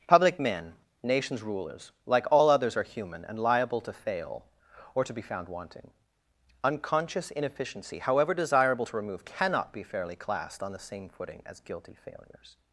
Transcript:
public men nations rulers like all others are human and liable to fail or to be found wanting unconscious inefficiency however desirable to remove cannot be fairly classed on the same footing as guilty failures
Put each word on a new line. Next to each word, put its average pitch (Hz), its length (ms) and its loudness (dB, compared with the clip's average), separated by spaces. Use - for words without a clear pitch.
public 175 320 8
men 87 340 -2
nations 131 380 0
rulers 95 500 -8
like 123 260 4
all 151 180 8
others 127 280 4
are 104 60 0
human 85 420 -10
and 110 140 -8
liable 120 420 0
to 104 120 -10
fail - 520 -8
or 131 80 0
to 127 100 -6
be 113 80 -8
found 92 280 -8
wanting 87 400 -14
unconscious 156 680 -2
inefficiency - 680 -8
however 143 340 2
desirable 131 520 2
to 113 140 -6
remove 104 280 -6
cannot 185 480 -2
be 101 100 -10
fairly 87 320 -6
classed 85 460 -6
on 98 120 -6
the 95 60 -10
same 98 300 -12
footing - 360 -12
as - 160 -16
guilty - 340 -12
failures - 640 -20